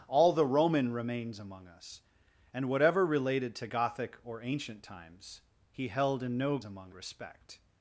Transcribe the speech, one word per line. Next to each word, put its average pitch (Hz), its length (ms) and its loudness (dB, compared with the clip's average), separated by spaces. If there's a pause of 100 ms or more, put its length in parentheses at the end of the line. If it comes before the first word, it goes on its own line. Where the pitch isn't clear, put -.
All 160 260 6
the 156 120 4
Roman 139 460 4
remains 120 480 -4
among 95 280 -14
us, - 340 -20 (520)
and 131 140 -2
whatever 160 380 6
related 131 520 0
to 117 100 -8
Gothic 117 580 -4
or 113 180 -10
ancient 123 420 -6
times, 87 580 -18 (300)
he 127 180 -8
held 135 340 -2
in 123 140 -4
no 139 280 -2
among 95 280 -16
respect. - 680 -16 (200)